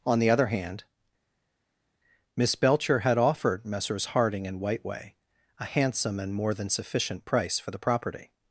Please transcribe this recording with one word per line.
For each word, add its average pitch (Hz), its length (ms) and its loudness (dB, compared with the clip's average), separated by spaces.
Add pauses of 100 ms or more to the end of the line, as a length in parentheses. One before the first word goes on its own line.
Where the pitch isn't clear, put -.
On 117 140 4
the 113 100 6
other 120 180 6
hand, 95 360 -4 (1500)
Miss 120 180 2
Belcher 139 460 2
had 123 160 2
offered 117 480 0
Messrs 101 420 -2
Harding 104 400 0
and 92 140 -6
Whiteway 101 540 -6 (460)
a 107 40 -6
handsome 120 560 0
and 98 160 -4
more 107 200 0
than 101 160 -6
sufficient - 560 -4
price 98 340 0
for - 100 -10
the - 80 -10
property. - 540 -4 (180)